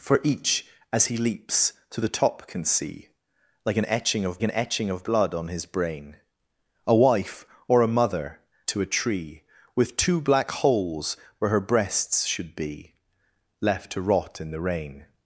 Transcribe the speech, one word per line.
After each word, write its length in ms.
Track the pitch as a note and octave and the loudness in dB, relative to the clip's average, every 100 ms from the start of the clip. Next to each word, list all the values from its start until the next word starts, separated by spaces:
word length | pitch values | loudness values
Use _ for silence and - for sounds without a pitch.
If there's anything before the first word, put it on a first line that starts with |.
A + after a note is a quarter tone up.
For 180 | - C#3 | 2 2
each 420 | - - - - - _ _ | 2 0 -2 -2 -4 _ _
as 140 | A#2 | 0
he 120 | - A#2 | 2 2
leaps 560 | A#2 G2 - - - _ _ | 0 -2 -4 0 0 _ _
to 100 | - | -4
the 80 | A2 | -2
top 400 | - C3 - - | 2 0 0 -10
can 160 | F2+ | -6
see, 460 | D#2+ - D2+ - - _ _ _ _ _ | -2 -2 -4 -10 -18 _ _ _ _ _
Like 100 | A#2 | -2
an 100 | G#2+ G2+ | -2 0
etching 360 | A2+ - A2 | -2 -2 -2
of 160 | F#2 F2 | -2 -2
an 100 | A2 | -2
etching 360 | A2 A#2 - G#2 | -2 -4 -4 -4
of 160 | F#2 | -4
blood 320 | G2+ A2+ F#2 | 0 2 2
on 140 | E2 E2 | -2 -6
his 160 | F2 | -8
brain, 540 | - F#2+ E2+ D2+ D2 D2 _ _ _ _ _ _ - | -6 -4 -2 -4 -14 -20 _ _ _ _ _ _ 2
A 80 | |
wife 500 | A2+ C3 A2 F2+ - - - - | 6 6 4 -2 -12 -20 -20 4
or 140 | B2 | 4
a 80 | A2+ | 6
mother 500 | A#2 A#2 F2+ C#2+ - _ _ - | 4 2 0 -6 -12 _ _ -6
to 120 | G#2+ | -4
a 120 | F#2 | -2
tree, 480 | - B2 G2 D#2+ D#2 _ _ _ | -2 -2 -4 -6 -14 _ _ _
With 220 | - A#2 - | 0 0 0
two 240 | - F3 | 0 0
black 300 | D3 C3+ B2+ | 2 2 2
holes 680 | - D3 A#2 F2+ D#2 D2+ - - _ | 0 2 2 0 -4 -6 -10 -16 _
where 100 | G#2 | 0
her 120 | G#2 | 0
breasts 640 | G2 A#2 G2+ - - - | 2 0 2 -4 -2 -4
should 300 | - - E2+ | -2 -6 -8
be, 380 | - D2+ D2+ - _ _ _ _ _ _ _ | -8 -8 -8 -16 _ _ _ _ _ _ _
Left 320 | G#2 F#2 - | -2 -2 -6
to 80 | - | -4
rot 380 | F#2 F#2+ - - | 2 2 0 -12
in 120 | D#2+ | -8
the 100 | D#2 | -4
rain. 460 | F2+ E2+ D2+ C#2 - _ | -4 -4 -6 -14 -20 _